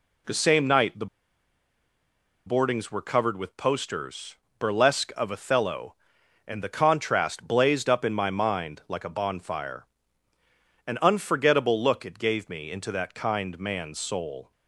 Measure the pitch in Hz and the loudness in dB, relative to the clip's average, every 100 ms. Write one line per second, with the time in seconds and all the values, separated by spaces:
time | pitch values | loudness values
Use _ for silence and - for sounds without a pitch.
0 | _ _ - 113 170 156 135 135 110 107 | _ _ -6 0 4 4 6 4 4 -2
1 | 104 _ _ _ _ _ _ _ _ _ | -10 _ _ _ _ _ _ _ _ _
2 | _ _ _ _ 98 123 131 117 - 104 | _ _ _ _ 0 2 2 0 -4 -8
3 | - 127 117 98 92 - 131 135 - 85 | 0 2 2 -4 -10 -2 0 0 -4 -8
4 | 67 - - - _ _ 110 104 131 139 | -8 -14 -18 -20 _ _ -2 6 4 4
5 | - - 113 98 - 131 98 69 64 _ | -6 -6 -6 -6 0 2 2 -6 -12 _
6 | _ _ _ _ - 107 98 - 156 156 | _ _ _ _ -12 -10 -10 2 2 2
7 | - 104 80 - 85 117 135 147 127 123 | 0 0 0 -4 0 2 4 2 2 2
8 | 117 107 98 95 110 95 80 76 - 87 | 0 -2 -2 0 0 -2 -6 -12 -8 -8
9 | 90 85 101 92 - 80 69 64 _ _ | -6 -4 -4 -4 -6 -8 -8 -12 _ _
10 | _ _ _ _ _ _ _ _ - 117 | _ _ _ _ _ _ _ _ -10 2
11 | 170 208 - 156 147 147 127 110 127 123 | 2 2 -2 2 4 4 4 4 2 2
12 | 92 - 110 110 98 82 76 95 110 95 | -4 -4 -2 -2 -4 -12 -10 -8 -6 -4
13 | 87 - 117 107 95 85 101 95 80 76 | -6 -4 -2 -2 -4 -6 -6 -6 -8 -10
14 | - 95 80 67 64 _ | -6 -6 -6 -10 -16 _